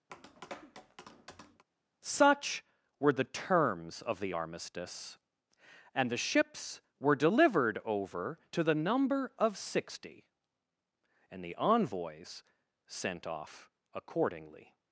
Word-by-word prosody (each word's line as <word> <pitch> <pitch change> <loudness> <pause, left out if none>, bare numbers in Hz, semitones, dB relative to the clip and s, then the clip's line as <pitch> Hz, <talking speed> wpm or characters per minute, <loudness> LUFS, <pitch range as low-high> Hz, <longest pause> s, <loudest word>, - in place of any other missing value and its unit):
Such 285 0 +4 0.3
were 145 +2 +5
the 130 -1 -2
terms 120 - 0
of 115 -5 -4
the 95 -2 -5
armistice, 85 +1 -8 0.7
and 130 -2 +1
the 120 - -2
ships 300 - 0 0.2
were 145 +1 +4
delivered 155 - +5
over 100 - -4
to 170 - +1
the 160 0 +4
number 260 - +1
of 215 -3 +1
sixty, - - -6 1.0
and 95 -1 -14
the 85 0 -10
envoys 95 - 0 0.4
sent - - -6
off - - -11 0.2
accordingly. 80 -3 -5
135 Hz, 95 wpm, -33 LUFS, -, 1.0 s, were